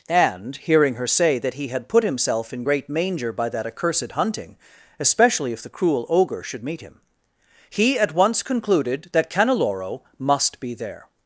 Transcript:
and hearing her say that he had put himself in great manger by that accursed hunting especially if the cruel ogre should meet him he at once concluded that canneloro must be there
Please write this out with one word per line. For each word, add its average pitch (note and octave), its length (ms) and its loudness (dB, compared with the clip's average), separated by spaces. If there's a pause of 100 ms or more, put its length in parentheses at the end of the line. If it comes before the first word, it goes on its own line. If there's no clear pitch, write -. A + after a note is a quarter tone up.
and C3 480 0
hearing D3 380 4
her A#2+ 120 -6
say D#3 320 2
that B2+ 140 -2
he C3+ 160 -8
had A#2+ 180 -6
put A3+ 160 4
himself B2 500 -2
in B2 100 -8
great C#3 280 -2
manger D3+ 440 -4
by A#2 160 -2
that A2+ 180 -6
accursed D#3 460 -4
hunting D3+ 440 -4 (420)
especially D3 540 2
if A2 80 -8
the - 80 -14
cruel D3 400 2
ogre E3 340 2
should A2+ 220 -10
meet D3+ 180 -8
him E2+ 200 -18 (680)
he A#3+ 300 2
at G#3 160 0
once G3+ 280 4
concluded D#3 680 0
that D#3+ 180 2
canneloro C3 760 0 (140)
must C#3 420 0
be B2 140 -8
there G2+ 340 -10 (180)